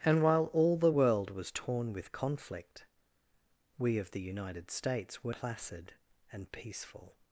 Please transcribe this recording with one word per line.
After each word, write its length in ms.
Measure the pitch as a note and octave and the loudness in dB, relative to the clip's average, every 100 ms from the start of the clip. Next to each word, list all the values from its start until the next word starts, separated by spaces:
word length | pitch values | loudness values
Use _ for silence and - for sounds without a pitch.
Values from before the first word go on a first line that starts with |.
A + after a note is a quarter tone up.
And 200 | D#3+ D#3+ | 4 6
while 220 | D#3 D#3+ | 6 4
all 320 | D#3+ D#3+ E3 E3+ | 2 4 4 6
the 140 | E3 | 4
world 420 | C#3+ B2+ G#2+ G2 | 6 6 4 0
was 200 | F#2+ F2+ | -8 -8
torn 420 | - - A#2+ A#2+ | -8 -4 -4 -2
with 200 | F#2+ - | -6 -10
conflict, 760 | - C3+ D3 - F2 - - - _ _ _ _ _ _ _ _ - | -4 -4 -4 -8 -12 -12 -20 -20 _ _ _ _ _ _ _ _ -2
we 200 | B2 A2 | 0 0
of 140 | F#2+ | -2
the 80 | G2 | -6
United 500 | F#2 G2 F#2+ F2 F2 | -6 -6 -6 -8 -8
States 540 | - C3 B2 F#2 - | -4 -2 -4 -6 -8
were 100 | A#2 | -6
placid 640 | A#2 B2 - - E2+ E2+ - _ _ _ | -6 -6 -8 -10 -12 -14 -20 _ _ _
and 200 | G#2 F#2 | -12 -12
peaceful. 680 | - A2+ - - - - _ _ | -12 -12 -12 -12 -16 -20 _ _